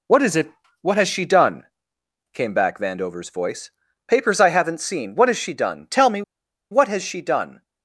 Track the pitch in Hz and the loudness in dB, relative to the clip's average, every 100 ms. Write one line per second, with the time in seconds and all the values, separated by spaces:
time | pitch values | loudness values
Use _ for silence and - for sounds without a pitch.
0 | _ 262 254 160 151 _ _ _ 170 202 | _ 4 4 0 -4 _ _ _ -2 0
1 | 190 - 175 185 127 73 _ _ _ _ | 0 -2 2 4 4 0 _ _ _ _
2 | _ _ _ - 117 101 92 - 98 92 | _ _ _ -6 -2 0 0 -2 -8 -6
3 | 92 87 87 90 90 110 - _ _ _ | -8 -8 -12 -6 -6 -8 -18 _ _ _
4 | _ 247 233 196 185 175 165 165 - 180 | _ 0 0 4 4 4 -2 -6 -8 -8
5 | 104 117 254 220 - 139 107 76 78 - | -6 0 0 0 -8 -4 -4 -4 -4 2
6 | 262 202 202 _ _ _ _ 220 254 202 | 2 0 -10 _ _ _ _ 0 0 -2
7 | 190 180 156 139 80 - _ _ | -8 -10 -2 -2 -4 -12 _ _